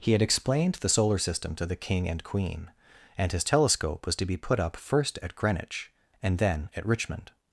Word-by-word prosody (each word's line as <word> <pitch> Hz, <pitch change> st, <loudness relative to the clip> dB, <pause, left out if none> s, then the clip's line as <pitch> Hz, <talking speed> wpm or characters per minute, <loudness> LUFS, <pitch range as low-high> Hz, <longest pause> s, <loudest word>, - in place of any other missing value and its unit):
He 115 Hz, -, +3 dB
had 110 Hz, -, +5 dB
explained 145 Hz, +10 st, +3 dB
the -, -, -2 dB
solar 105 Hz, -2 st, +5 dB
system 85 Hz, -3 st, -2 dB
to 85 Hz, -, -4 dB
the 90 Hz, +2 st, -4 dB
king 90 Hz, 0 st, -2 dB
and 80 Hz, -1 st, -5 dB
queen, 95 Hz, -3 st, -5 dB, 0.5 s
and 95 Hz, -1 st, -1 dB
his 85 Hz, -2 st, +1 dB
telescope -, -, +3 dB
was 90 Hz, -, +1 dB
to 95 Hz, -, -2 dB
be 90 Hz, -1 st, -3 dB
put -, -, 0 dB
up 85 Hz, +1 st, -3 dB
first 140 Hz, -7 st, 0 dB
at 85 Hz, -2 st, -9 dB
Greenwich 105 Hz, -5 st, -2 dB, 0.3 s
and 95 Hz, -1 st, +1 dB
then 90 Hz, -4 st, 0 dB
at -, -, -8 dB
Richmond. 115 Hz, +1 st, -2 dB
95 Hz, 205 wpm, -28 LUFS, 85-110 Hz, 0.5 s, had